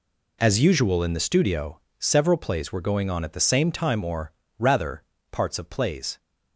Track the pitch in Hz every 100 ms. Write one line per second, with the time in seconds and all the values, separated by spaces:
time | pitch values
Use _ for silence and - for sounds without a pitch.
0 | _ _ _ _ 113 101 160 160 110 90
1 | 85 82 - 180 113 80 73 - _ _
2 | - 151 156 175 - 87 73 95 95 101
3 | 98 87 80 - - 131 165 - 160 110
4 | 85 82 78 _ _ _ 120 131 78 64
5 | _ _ _ - 92 - 82 - 117 71
6 | - - _ _ _